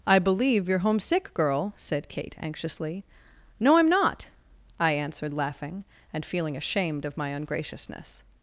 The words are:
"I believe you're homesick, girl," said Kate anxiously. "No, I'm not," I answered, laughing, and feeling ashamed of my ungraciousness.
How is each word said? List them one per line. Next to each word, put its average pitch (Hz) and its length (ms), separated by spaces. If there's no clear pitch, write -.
"I 190 140
believe 190 480
you're 185 120
homesick, 214 540
girl," 156 440
said - 320
Kate - 300
anxiously. 160 640
"No, 285 180
I'm 320 120
not," 370 380
I 160 140
answered, 147 400
laughing, 147 500
and 156 120
feeling 156 320
ashamed 151 480
of 147 120
my 147 120
ungraciousness. - 960